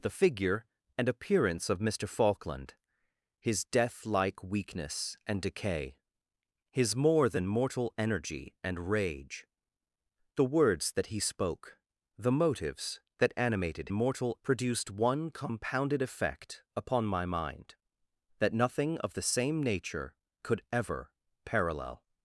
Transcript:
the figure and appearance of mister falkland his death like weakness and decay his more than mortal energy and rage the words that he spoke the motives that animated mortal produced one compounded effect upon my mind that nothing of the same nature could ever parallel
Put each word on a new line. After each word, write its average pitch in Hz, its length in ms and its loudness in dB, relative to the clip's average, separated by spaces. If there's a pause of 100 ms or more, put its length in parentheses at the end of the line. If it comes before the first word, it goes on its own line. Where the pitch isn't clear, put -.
the 107 80 -4
figure 104 560 2 (320)
and 123 100 2
appearance 117 600 2
of 95 100 2
mister 107 280 -2
falkland 87 680 0 (680)
his 113 260 0
death 120 380 0
like 98 400 0
weakness 92 720 -4 (120)
and 98 160 -2
decay 85 560 -4 (720)
his 113 240 2
more 147 340 6
than 95 160 0
mortal 120 540 0
energy 85 640 -4
and 87 260 -4
rage 85 560 -2 (920)
the 139 100 4
words 127 480 2
that - 140 -2
he 110 120 -6
spoke - 580 -4 (400)
the 117 140 2
motives 131 680 0 (200)
that - 180 4
animated 95 520 0
mortal 120 520 0
produced 123 480 0
one 127 400 0
compounded 135 720 -2
effect - 600 -6 (140)
upon 113 300 0
my 90 180 0
mind 82 520 -6 (640)
that 104 120 4
nothing 143 460 0
of - 160 -6
the 95 100 -4
same 147 380 0
nature 87 520 -2 (280)
could 113 180 0 (100)
ever 87 440 -4 (300)
parallel 76 580 -2 (220)